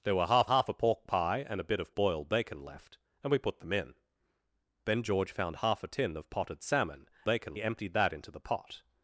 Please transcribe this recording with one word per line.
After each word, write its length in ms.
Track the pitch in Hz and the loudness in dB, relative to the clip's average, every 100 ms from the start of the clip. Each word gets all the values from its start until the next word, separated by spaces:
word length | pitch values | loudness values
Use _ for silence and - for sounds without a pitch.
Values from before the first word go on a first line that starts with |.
There 120 | 104 | 2
were 120 | 95 87 | 2 6
half 220 | 123 120 | 4 6
half 200 | 131 123 | 4 2
a 60 | |
pork 340 | - 117 110 - | 0 2 0 0
pie 380 | 95 85 117 143 | 0 2 -2 -4
and 120 | 101 | -6
a 80 | 82 | -2
bit 100 | 101 | -4
of 140 | 85 | -2
boiled 340 | - 101 80 73 | 2 2 2 0
bacon 340 | 113 - 73 | -2 -2 -10
left, 360 | 69 - - - _ _ | -12 -16 -20 -20 _ _
and 80 | 143 | -2
we 80 | 139 | 0
put 200 | 104 - | 0 -6
them 140 | 82 | -2
in. 220 | 98 64 - _ _ _ _ _ _ _ _ | -2 -2 -14 _ _ _ _ _ _ _ _
Then 180 | - 113 | -2 -2
George 280 | 113 95 95 | 2 0 0
found 260 | - 87 - | -2 -4 0
half 260 | 113 104 | 0 0
a 40 | - | -4
tin 300 | - 117 78 | -4 -4 -4
of 140 | - | -6
potted 320 | 104 87 80 | -6 -4 -8
salmon, 460 | - 143 90 69 - _ | -2 0 0 -6 -20 _
bacon 340 | - 113 - | -2 -2 -2
he 100 | 107 | -6
emptied 300 | 110 110 101 | -4 -4 -2
that 200 | 95 95 | 2 2
into 180 | 76 - | 0 -12
the 100 | - | -16
pot. 420 | - - - - _ _ | -4 -4 -4 -20 _ _